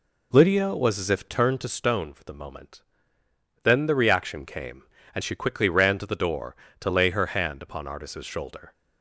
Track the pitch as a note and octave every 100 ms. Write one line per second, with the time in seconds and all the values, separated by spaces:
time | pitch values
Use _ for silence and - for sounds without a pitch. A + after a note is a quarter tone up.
0 | _ _ _ B2+ E3+ G3 G3 F#3+ A#2+ G2+
1 | F#2+ G2 - - B2 C3 B2 - B2 A2+
2 | D2+ C2+ - C#2+ C#2+ C2+ C#2+ - _ _
3 | _ _ _ _ _ _ A2+ B2+ D3+ C#3
4 | A2+ F#2 - D#2 C#2 - B1+ B1 _ _
5 | - G#2 - - - - G#2 F2 F#2+ G2
6 | G2+ G2 F2+ D2 A#1+ - - _ G2 F2+
7 | F#2 F#2+ F2+ G2+ E2 C#2 - D#2+ C#2 D2
8 | D2 F2 - E2+ C2+ - - _ _ _